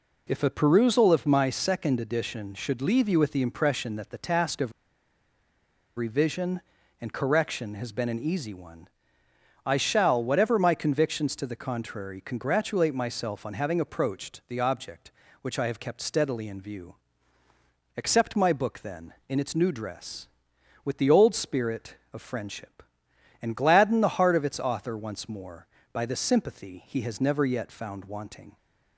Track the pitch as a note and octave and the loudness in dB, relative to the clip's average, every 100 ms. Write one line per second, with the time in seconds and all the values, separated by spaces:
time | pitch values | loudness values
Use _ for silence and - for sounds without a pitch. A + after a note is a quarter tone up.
0 | _ _ - C#3 C#3 - D3 F3+ B3 B3 | _ _ -6 -2 -2 2 6 6 6 6
1 | G#3 D#3 D3 C#3 C3+ - - F#3 D3+ A#2+ | 6 6 4 4 2 -2 -2 -2 0 -2
2 | A2 A#2 G#2 A#2 G2+ G2 - B2 C#3+ B3 | 0 -4 -4 -8 -10 -8 -4 -2 2 2
3 | G#3 E3+ D3+ C#3+ B2 - D3+ C3+ A#2+ G#2+ | 2 2 2 2 -2 2 0 0 -4 -6
4 | G2+ - - E3+ E3 - B2 - _ _ | -8 -10 -2 0 0 -2 -6 -6 _ _
5 | _ _ _ _ _ _ _ _ _ - | _ _ _ _ _ _ _ _ _ -6
6 | A#2 A#2+ D#3 F3+ F3+ F3+ _ _ _ _ | -2 2 0 0 -4 -4 _ _ _ _
7 | A2+ - C3+ D#3 D3+ - A2 G2+ A#2+ G#2 | -10 -4 2 2 2 -6 -8 -8 -6 -4
8 | A#2+ A#2 D3 F#3 A2+ F#2 F2 E2 - _ | -2 -2 -2 -4 -6 -12 -14 -18 -20 _
9 | _ _ _ _ _ _ - C#3 - A3 | _ _ _ _ _ _ -2 0 2 4
10 | F3+ B2 A#2 D3 G#3+ A3+ F3+ D#3+ D3+ C3+ | 4 4 2 2 4 4 4 4 0 2
11 | D#3+ - D3 - C3 - - A#2+ A2+ A2 | 2 2 -4 -4 -8 -6 -6 -6 -6 -10
12 | G2 F#2+ - B2 B2+ F#3+ G#3 G3+ D#3+ C3 | -10 -10 -8 -6 0 -2 0 0 0 0
13 | A#2+ - A2+ G#2 G#2+ G2+ D3 E3+ D3 - | -4 -4 -6 -6 -8 -6 -2 -2 -2 -2
14 | C3 F#2+ - - _ B2 B2+ B2 - E2 | -2 -2 -14 -16 _ -2 0 -2 -6 -16
15 | - _ _ _ C3 B2+ A#2 A2+ - - | -20 _ _ _ -6 -4 -4 -4 -10 -8
16 | - D#3 D3 A#2 G#2+ G2 G2 G2+ E2+ - | -4 0 0 -2 -6 -10 -10 -10 -12 -20
17 | _ _ _ _ _ _ _ _ _ - | _ _ _ _ _ _ _ _ _ -8
18 | - A3+ A3 G#3 F#3 C#3 B2+ - G#2 E2+ | 2 2 2 2 2 2 -2 -4 -12 -12
19 | E2 - _ C3+ C#3+ D#3+ F#3 B2+ G2+ E2+ | -14 -20 _ -4 -2 0 0 0 -8 -10
20 | - - - _ _ _ _ _ C#3+ - | -14 -16 -18 _ _ _ _ _ -8 0
21 | C#3 E3 A3 - - C#3 A#2 A2+ - - | 6 8 8 4 -4 -2 -2 -6 -12 -20
22 | _ A2 - A#2+ G#2 - - _ _ _ | _ -16 -8 -6 -6 -12 -16 _ _ _
23 | _ _ _ _ A#2 A2+ D3 F3 G#3 A3+ | _ _ _ _ -8 0 6 6 6 4
24 | G#3 - F#3 E3+ C#3 - B2 G#2+ B2 A2 | 2 4 4 4 0 -4 -4 -4 -6 -8
25 | G#2+ G2+ - G#2+ F#2 E2+ _ _ _ A#2 | -8 -8 -8 -10 -10 -16 _ _ _ -6
26 | A#2 B2+ - B3 - - G2 F2+ _ C#3 | -4 -4 2 2 2 -14 -16 -16 _ -4
27 | A2+ G#2 C3+ C#3+ C#3 B2 F#2 - A2 G2 | -4 -2 0 2 0 0 -6 -10 -10 -10
28 | F#2+ G#2 G#2 - - _ _ _ _ | -10 -12 -12 -16 -20 _ _ _ _